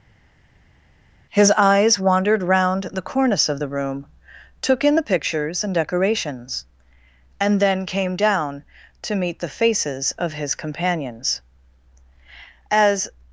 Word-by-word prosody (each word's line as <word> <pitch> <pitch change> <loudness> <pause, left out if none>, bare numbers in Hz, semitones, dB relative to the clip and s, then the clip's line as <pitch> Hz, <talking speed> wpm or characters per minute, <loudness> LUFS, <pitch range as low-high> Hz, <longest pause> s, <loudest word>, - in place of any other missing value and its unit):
His 205 0 +6
eyes 205 +2 +5
wandered 190 +2 +2
round 185 +1 +2
the 190 0 -7
cornice 250 - +1
of 145 0 -4
the 145 - -4
room, 140 0 -5 0.5
took 265 0 +1
in 290 0 +5
the 315 -5 0
pictures 165 -1 -1
and 195 -3 -3
decorations, 160 - -2 0.7
and 200 0 +2
then 190 -1 +2
came 185 -1 -3
down 155 -10 0 0.4
to 210 - -3
meet 175 -3 -3
the 170 -5 -7
faces 150 -13 +1
of 170 -3 -4
his 150 -2 -3
companions. 145 - -3 1.3
As 205 -2 +3
185 Hz, 120 wpm, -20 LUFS, 150-205 Hz, 1.3 s, His